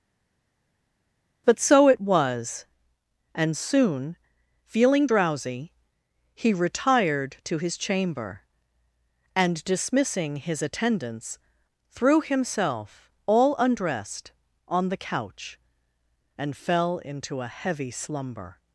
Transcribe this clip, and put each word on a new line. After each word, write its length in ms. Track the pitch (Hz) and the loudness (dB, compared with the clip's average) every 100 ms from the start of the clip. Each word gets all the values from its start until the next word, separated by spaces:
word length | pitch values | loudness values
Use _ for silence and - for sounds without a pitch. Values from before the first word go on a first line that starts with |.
| _ _ _ _ _ _ _ _ _ _ _ _ _ _ | _ _ _ _ _ _ _ _ _ _ _ _ _ _
But 140 | - 226 | 2 4
so 280 | - 277 285 | 6 8 8
it 140 | 254 | 6
was, 640 | 196 180 135 123 117 - - _ _ _ _ _ _ | 4 2 2 -2 -8 -12 -16 _ _ _ _ _ _
and 200 | - 160 | -4 -2
soon, 600 | 156 - 277 240 135 143 170 _ _ _ _ | -2 0 2 2 0 -8 -12 _ _ _ _
feeling 440 | _ 226 247 277 | _ 2 4 4
drowsy, 680 | 285 220 175 147 127 123 156 _ _ _ _ _ _ | 2 2 2 -2 -6 -8 -12 _ _ _ _ _ _
he 180 | - 226 | -2 -2
retired 840 | 185 175 - 269 254 180 143 135 - | 0 -2 0 2 4 2 0 -4 -10
to 120 | - 160 | -6 -4
his 200 | 170 - | -4 -6
chamber, 640 | - 190 185 131 107 101 _ _ _ _ _ _ _ _ _ | -4 -2 -2 -4 -8 -12 _ _ _ _ _ _ _ _ _
and 280 | 190 180 165 | 0 2 0
dismissing 760 | - 185 - 254 277 196 156 143 | -2 -4 0 0 0 -2 -4 -6
his 240 | 170 156 | -6 -4
attendants, 760 | 151 - 226 214 120 113 - - _ _ _ _ _ | -4 -2 -2 -2 -4 -10 -12 -18 _ _ _ _ _
threw 320 | - 247 311 | 0 4 4
himself, 880 | 302 269 247 - 175 117 107 - _ _ | 2 -2 -2 -2 -2 -2 -8 -16 _ _
all 300 | - 220 269 285 | 2 4 4 4
undressed, 720 | 254 247 180 120 95 - - _ _ _ _ | 0 2 -2 -4 -6 -14 -16 _ _ _ _
on 220 | 180 185 | -2 -2
the 80 | 190 | -4
couch, 640 | - 156 113 - - - _ _ _ _ _ _ _ - | -4 -6 -6 -12 -16 -18 _ _ _ _ _ _ _ -8
and 180 | 143 | -8
fell 440 | 131 - 175 170 175 | -6 -2 0 0 -4
into 420 | - 143 - 135 | -8 -12 -8 -8
a 60 | 120 | -8
heavy 420 | - - 151 131 | -6 -6 -4 -6
slumber. 720 | - - 147 131 110 87 - _ | -10 -8 -8 -8 -10 -14 -18 _